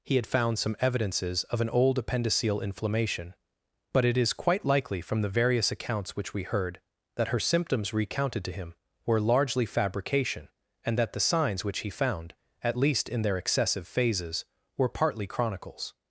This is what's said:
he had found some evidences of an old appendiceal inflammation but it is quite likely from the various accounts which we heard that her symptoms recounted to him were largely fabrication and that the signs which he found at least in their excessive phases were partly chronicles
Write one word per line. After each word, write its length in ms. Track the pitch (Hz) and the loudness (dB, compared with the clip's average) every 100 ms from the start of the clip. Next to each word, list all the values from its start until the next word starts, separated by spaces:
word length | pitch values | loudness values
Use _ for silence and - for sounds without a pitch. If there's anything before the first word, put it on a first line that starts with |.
he 120 | - | 2
had 120 | 131 113 | 0 2
found 320 | 127 117 113 | 2 2 2
some 180 | 110 110 | 0 0
evidences 640 | 131 123 104 - 90 90 | 0 2 0 0 -2 -4
of 160 | - 113 | -2 -2
an 80 | 113 | 2
old 340 | 127 131 123 | 4 4 2
appendiceal 580 | - 123 117 - 110 104 | 0 0 0 0 0 0
inflammation 760 | 101 - 107 110 110 - 87 - _ _ _ _ _ | -2 -2 0 0 0 -4 -8 -14 _ _ _ _ _
but 120 | 131 | 2
it 120 | 123 123 | 4 2
is 160 | 117 | 0
quite 320 | - - 190 | 0 0 0
likely 360 | 135 143 - 95 | 2 0 0 -6
from 200 | - 110 | -2 0
the 80 | 104 | 2
various 420 | 104 123 123 - | 2 2 2 0
accounts 440 | - - 110 95 | -4 -4 -4 -4
which 180 | - 98 | -6 -4
we 100 | 104 | -6
heard 360 | 90 104 90 87 _ _ _ | -2 -2 -2 -6 _ _ _
that 140 | - 113 | -4 0
her 100 | 117 | 0
symptoms 540 | - 170 175 120 101 | 2 0 2 -2 0
recounted 500 | 107 104 - 139 107 | -2 -2 -2 -2 -2
to 60 | 92 | -4
him 220 | 90 85 - _ _ | -6 -8 -12 _ _
were 160 | - 113 | 0 2
largely 440 | 107 123 139 127 | 4 4 2 0
fabrication 840 | 113 - 98 98 - 139 131 - 73 _ _ _ | 0 0 0 -2 -2 0 0 -6 -10 _ _ _
and 140 | - 110 | -2 0
that 160 | 113 | 0
the 60 | 104 | 0
signs 440 | - 165 139 95 | 0 2 0 0
which 160 | 104 - | -4 -4
he 100 | 104 | -6
found 440 | - 131 90 82 - _ _ | -2 -2 -2 -8 -16 _ _
at 140 | 117 120 | -4 2
least 320 | 143 139 - | 2 2 -2
in 120 | 120 | 0
their 160 | 107 92 | 0 0
excessive 500 | - - 113 98 87 | 0 0 0 -2 -2
phases 580 | - 120 98 85 80 - _ _ - | 0 0 0 -4 -8 -10 _ _ -2
were 120 | 127 | -2
partly 380 | - 156 110 101 | 2 -2 0 -6
chronicles 680 | - 117 95 85 - - _ _ | -2 -2 -2 -10 -12 -14 _ _